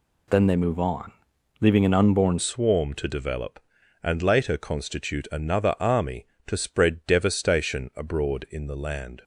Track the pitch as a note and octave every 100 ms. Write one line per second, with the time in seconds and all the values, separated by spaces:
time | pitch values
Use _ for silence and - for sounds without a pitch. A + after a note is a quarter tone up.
0 | _ _ _ G2+ G2 F2+ F2 E2 F2+ D#2
1 | - _ _ _ _ _ G#2+ G#2 F#2+ F#2+
2 | G#2 G2 F#2+ F2 - - A#2 F#2 D2 C#2
3 | - C#2 C2 B1+ A#1+ - _ _ _ _
4 | - E2 F2+ A#2 - D#2 - D#2 - D#2
5 | - C#2+ - D#2 D#2 G2 G2+ - G#2+ B2
6 | D2+ B1+ - _ - - - - E2+ E2
7 | - F2 F#2+ - - E2 - C#2+ B1 -
8 | D2+ D#2+ D2 C2+ - D#2 C#2+ C#2+ D2 C#2+
9 | B1+ B1